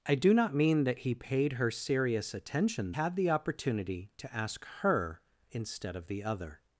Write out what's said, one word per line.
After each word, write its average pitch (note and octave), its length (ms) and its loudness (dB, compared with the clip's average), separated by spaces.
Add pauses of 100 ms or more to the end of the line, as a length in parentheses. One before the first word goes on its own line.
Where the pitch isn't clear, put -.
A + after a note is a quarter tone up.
I C#3+ 100 4
do E3+ 180 6
not A3+ 220 4
mean D#3 300 6
that B2+ 140 0
he B2+ 140 -2
paid C3+ 400 0
her A#2+ 160 0
serious B2 640 0
attention A#2 600 -2
had D#3+ 260 -2
the F#3 140 0
opportunity G#2 880 -2
to - 160 -12
ask A2 300 -6 (160)
her F#2+ 420 0 (280)
instead G#2+ 460 -8
of F2 120 -10
the G2+ 140 -4
other. F2+ 380 -6 (200)